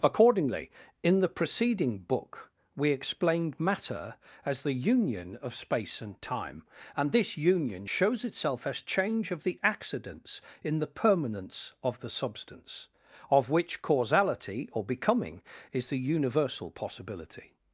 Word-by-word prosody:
Accordingly, 205 - +5 0.3
in 180 +3 +6
the 185 - +5
preceding 170 - 0
book 90 - -5 0.2
we 145 +1 +2
explained 165 +3 0
matter 190 +4 -2 0.3
as 140 -1 -2
the 145 - +1
union 125 - +1
of - - -8
space - - -3
and 105 -4 -11
time, - - -6 0.3
and 145 +1 +1
this 235 -7 +3
union 150 - +2
shows 210 - +1
itself 240 - -2
as - - -2
change 205 0 0
of 170 - -4
the 185 - -2
accidents 210 0 -2 0.2
in 155 -1 0
the 155 - -1
permanence 145 - 0
of - - -1
the - - -9
substance, - - -7 0.4
of 135 -1 +5
which 170 +2 +1
causality 125 -8 +2
or - - -3
becoming - - 0 0.3
is 125 -1 -2
the 135 - -1
universal 140 -1 0
possibility. - - -10
155 Hz, 135 wpm, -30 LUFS, 130-190 Hz, 0.4 s, in